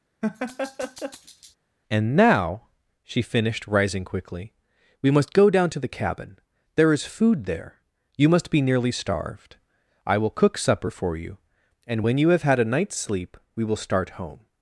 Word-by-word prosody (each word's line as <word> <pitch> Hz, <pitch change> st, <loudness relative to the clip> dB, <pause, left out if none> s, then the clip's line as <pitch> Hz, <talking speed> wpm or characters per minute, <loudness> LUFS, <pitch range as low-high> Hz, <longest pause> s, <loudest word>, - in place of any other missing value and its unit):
"And 110 Hz, +5 st, 0 dB
now," 115 Hz, -, +4 dB, 0.4 s
she 120 Hz, -, -2 dB
finished, 115 Hz, -1 st, -2 dB
rising 100 Hz, -2 st, +1 dB
quickly, 95 Hz, +2 st, -10 dB, 0.5 s
"we 135 Hz, 0 st, +4 dB
must 145 Hz, -1 st, +2 dB
go 200 Hz, +1 st, +8 dB
down 185 Hz, -3 st, +3 dB
to 150 Hz, -, -6 dB
the -, -, -5 dB
cabin. -, -, -7 dB, 0.4 s
There 155 Hz, 0 st, +6 dB
is 145 Hz, -, -2 dB
food 225 Hz, -, +1 dB
there. -, -, -8 dB, 0.4 s
You 150 Hz, +3 st, +6 dB
must 175 Hz, -1 st, +3 dB
be 155 Hz, -3 st, +3 dB
nearly 125 Hz, -2 st, +1 dB
starved. -, -, -6 dB, 0.5 s
I 95 Hz, +2 st, +2 dB
will 110 Hz, 0 st, -1 dB
cook 205 Hz, 0 st, +2 dB
supper -, -, 0 dB
for 90 Hz, -4 st, -5 dB
you, 85 Hz, +4 st, -12 dB, 0.5 s
and 115 Hz, -2 st, -3 dB
when 120 Hz, +4 st, +1 dB
you 155 Hz, +3 st, +4 dB
have 175 Hz, -2 st, +4 dB
had 135 Hz, -3 st, +3 dB
a 120 Hz, -, +4 dB
night's 155 Hz, -, -2 dB
sleep, 95 Hz, -5 st, -5 dB, 0.2 s
we 115 Hz, -, -3 dB
will 110 Hz, 0 st, -2 dB
start 95 Hz, -3 st, -3 dB
home." -, -, -13 dB
120 Hz, 165 wpm, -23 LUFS, 100-155 Hz, 0.5 s, go